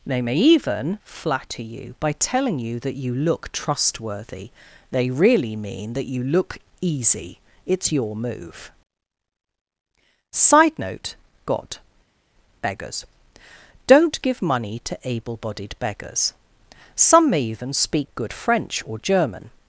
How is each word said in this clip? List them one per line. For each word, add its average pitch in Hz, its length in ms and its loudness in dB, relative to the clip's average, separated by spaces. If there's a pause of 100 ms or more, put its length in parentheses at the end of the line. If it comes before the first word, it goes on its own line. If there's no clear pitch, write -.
They 127 160 -2
may 120 140 -2
even 190 680 2
flatter - 560 -6
you 117 380 -12
by 151 140 0
telling 254 460 0
you 117 200 -4
that 127 160 -4
you 127 180 -4
look 147 380 0
trustworthy. 110 1000 -4 (400)
They 127 180 2
really 135 460 4
mean 104 380 -8
that 127 140 -4
you 127 160 -4
look 156 340 0 (240)
easy. 135 580 -2 (260)
It's 185 260 0
your 117 240 0
move. 110 560 -8 (1600)
[Side 311 460 6
note - 380 -8 (300)
god: - 320 -4 (840)
BEGGARS] - 440 -6 (800)
Don't 302 360 6
give 254 200 -2
money 117 440 -2
to - 180 -6
able 117 320 -4
bodied 104 440 -8
beggars. - 540 -4 (640)
Some 330 340 6
may 160 120 2
even 120 320 -4
speak - 420 -2
good 113 160 -6
French - 520 -2
or 113 140 -6
German. 127 520 0 (200)